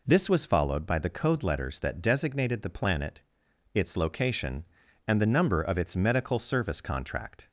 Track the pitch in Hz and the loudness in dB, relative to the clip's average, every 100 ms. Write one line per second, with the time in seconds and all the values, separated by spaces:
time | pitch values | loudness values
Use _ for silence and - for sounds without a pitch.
0 | - 190 - 175 - 85 71 71 80 82 | 6 4 6 0 4 2 4 0 0 -2
1 | 87 - 156 165 87 69 65 - 71 76 | -2 -2 0 0 0 -2 -4 -4 -6 -2
2 | 110 135 156 135 123 117 98 - 101 80 | 0 2 0 -2 -2 -2 -6 -4 -2 0
3 | 73 - _ _ _ _ _ 107 87 90 | -2 -8 _ _ _ _ _ -2 0 0
4 | 82 - 127 - 71 65 - _ _ _ | -2 0 -2 -2 -4 -6 -10 _ _ _
5 | - 107 107 135 165 82 - 90 85 92 | 0 2 4 4 2 2 0 -2 -2 0
6 | 104 127 123 120 - 131 110 - - 67 | 0 0 -2 -4 0 -2 -2 -6 -4 -6
7 | 64 - 55 - - | -4 -8 -8 -16 -20